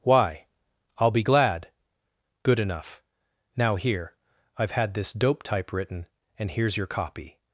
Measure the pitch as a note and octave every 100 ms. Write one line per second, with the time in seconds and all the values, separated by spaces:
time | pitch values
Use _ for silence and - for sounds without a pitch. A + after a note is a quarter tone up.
0 | B2+ B2+ F#2+ D#2 _ _ _ _ _ -
1 | A#2 A2+ A2 C#3+ B2+ E2 - _ _ _
2 | _ _ _ _ - A#2 G2+ E2+ - -
3 | _ _ _ _ _ - A#2 G2 A#2+ F#2+
4 | E2+ _ _ _ _ - A2 - A2 G2+
5 | G2 G#2 B2+ D3 - G2+ - F#2 F#2+ F#2
6 | E2+ _ _ - G2+ A2+ A2+ G#2 F#2+ -
7 | E2+ - D2 _ _